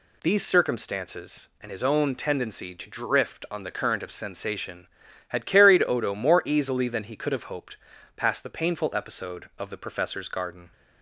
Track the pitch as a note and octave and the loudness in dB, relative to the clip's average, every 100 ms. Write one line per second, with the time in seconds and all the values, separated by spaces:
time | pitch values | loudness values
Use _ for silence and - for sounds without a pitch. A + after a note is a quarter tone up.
0 | _ _ D#3+ G3+ - F3+ D#3 A#2+ - G2 | _ _ 0 0 4 4 4 -2 -4 -6
1 | F#2 F2+ F2 - - _ G#2 F#2+ B2+ D3+ | -6 -10 -12 -14 -16 _ -12 -2 2 2
2 | C#3+ B2+ D3+ C#3+ A#2 - F#2 F2+ - A#2 | 2 0 -2 -2 -2 -6 -10 -12 -14 -10
3 | A#2 C3+ B2 - - G#2 F#2 - B2 A2 | 0 2 2 -6 -10 -8 -8 -4 -2 -2
4 | F#2+ - G#2 F2+ A2 G#2 - F2+ F2+ _ | -4 -8 -10 -6 -4 -4 -8 -12 -20 _
5 | - - _ B2 - F#3+ G3+ F#3 C#3+ B2 | -20 -20 _ -6 4 8 8 8 4 2
6 | G#2+ G2+ C3 F3 C#3 D3+ C3+ B2+ B2 A2+ | 0 0 4 4 4 0 2 0 0 -2
7 | G#2 A2 D3 C3+ - F#2 - - - - | -6 -6 -4 -4 -4 -10 -12 -20 -20 -20
8 | - - A#2 G#2 B2 - E3 E3+ D#3+ G#2 | -20 -2 -2 0 -10 -4 -4 0 -2 -2
9 | - - F#2 F2+ - - G2+ F#2+ F#2+ - | -6 -10 -8 -8 -12 -12 -10 -8 -8 -4
10 | F#2 G2 F#2 F#2+ F2+ F2 F2 _ _ _ | -4 -6 -6 -6 -6 -8 -20 _ _ _